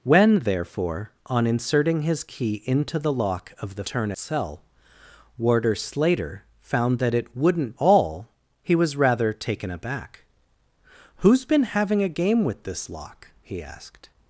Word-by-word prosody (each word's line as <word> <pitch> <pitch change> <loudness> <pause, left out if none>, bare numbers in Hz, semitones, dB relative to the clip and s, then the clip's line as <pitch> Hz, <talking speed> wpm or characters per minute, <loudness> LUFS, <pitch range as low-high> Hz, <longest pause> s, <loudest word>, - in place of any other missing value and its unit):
When, 200 - +7
therefore, 95 - -4 0.2
on 120 -2 +1
inserting 145 +8 +1
his 160 -1 -1
key 105 -4 -5
into 145 +5 0
the 155 -1 -1
lock 100 -7 -3
of 100 -2 -9
the 100 - -7
turn 110 -1 -3
cell, - - -5 0.7
Warder 115 -1 +2
Slater 155 - -2 0.2
found 120 - 0
that 120 -2 +1
it 120 +1 -3
wouldn't 150 -5 +1
all, 135 - +4 0.3
he 175 -3 +2
was 165 -4 +1
rather 120 -5 +3
taken 105 -2 -6
aback. 90 -2 -9 0.9
"Who's 250 +7 +6
been 305 0 +3
having 210 -3 +1
a 195 - +1
game 195 +7 +1
with - - -4
this - - -7
lock?" - - -15
he - - -9
asked. - - -17
130 Hz, 145 wpm, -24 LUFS, 110-170 Hz, 0.9 s, When